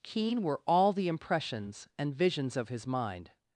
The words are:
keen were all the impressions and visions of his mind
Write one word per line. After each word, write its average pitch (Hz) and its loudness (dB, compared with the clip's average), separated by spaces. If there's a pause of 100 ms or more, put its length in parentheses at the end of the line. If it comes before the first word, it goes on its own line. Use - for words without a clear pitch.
keen 226 0
were 147 -2
all 185 6
the 185 0
impressions 147 -2
and 143 -2
visions 143 2
of 117 -4
his 123 -6
mind 107 -4 (260)